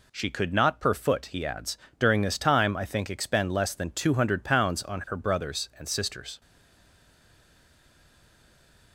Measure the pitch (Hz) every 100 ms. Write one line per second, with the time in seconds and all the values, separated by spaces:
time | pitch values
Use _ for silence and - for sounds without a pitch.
0 | _ - 101 - 92 98 139 - 123 -
1 | - 104 - 90 76 57 - - - _
2 | 117 107 98 - 156 135 104 95 95 107
3 | 98 95 - 107 92 95 98 - 87 -
4 | 160 127 117 123 - 135 101 87 - 98
5 | - 92 101 92 76 69 - - 80 -
6 | 98 - - - _ _ _ _ _ _
7 | _ _ _ _ _ _ _ _ _ _
8 | _ _ _ _ _ _ _ _ _